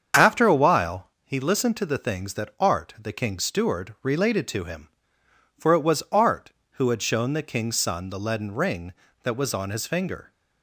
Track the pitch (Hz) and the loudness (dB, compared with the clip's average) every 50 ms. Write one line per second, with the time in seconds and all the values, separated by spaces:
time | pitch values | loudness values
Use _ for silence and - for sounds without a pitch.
0 | _ _ - 143 165 220 - - 240 214 165 131 139 165 180 120 87 85 87 92 | _ _ 6 6 6 6 6 6 4 4 6 6 6 4 4 4 2 -2 -6 -10
1 | - _ _ _ _ _ 139 135 127 156 208 - - 240 220 - 208 151 143 120 | -12 _ _ _ _ _ -6 -4 0 0 0 2 0 0 0 -2 -2 -4 -4 -4
2 | - 123 98 92 95 101 - - 107 - _ _ 185 196 139 82 80 - - - | -2 -4 -4 -4 -6 -8 -6 -8 -8 -8 _ _ 2 2 2 0 -2 -10 -20 -12
3 | 107 110 104 - 127 107 95 90 - - - 196 226 202 104 87 95 - 107 _ | -10 -10 -6 -4 -4 -4 -4 -4 -6 -4 -2 -2 -2 -2 -2 -4 -6 -12 -16 _
4 | - 131 139 160 196 233 226 196 139 - - 101 85 82 82 76 76 _ _ _ | -4 -4 -2 0 0 0 0 -2 -4 -4 -6 -6 -6 -6 -10 -12 -14 _ _ _
5 | _ _ _ _ _ _ _ _ _ _ _ _ - 160 170 165 139 165 160 - | _ _ _ _ _ _ _ _ _ _ _ _ 2 4 4 4 4 2 0 0
6 | - _ - 202 233 208 98 - _ - _ _ _ _ _ - 135 123 120 107 | -2 _ 2 4 4 4 2 -2 _ -20 _ _ _ _ _ -2 0 0 0 0
7 | - - - 113 117 127 147 156 151 - - 120 110 117 113 - - 113 87 85 | -2 -2 0 0 0 -2 -4 -4 -6 -4 -4 -4 -4 -2 -2 -2 -2 -2 -4 -6
8 | 90 92 101 98 104 110 113 104 107 101 98 123 170 196 120 87 85 90 - _ | -6 -8 -8 -6 -4 -4 -4 -4 -6 -6 -4 -4 -4 -2 -4 -6 -8 -12 -16 _
9 | _ _ _ _ _ 123 113 120 143 - - 95 98 98 101 113 - - 160 175 | _ _ _ _ _ -6 -4 -2 -4 -4 -4 -4 -4 -4 -6 -6 -4 -4 -4 -4
10 | 190 156 104 - - _ _ _ _ _ _ _ | -2 -4 -8 -10 -12 _ _ _ _ _ _ _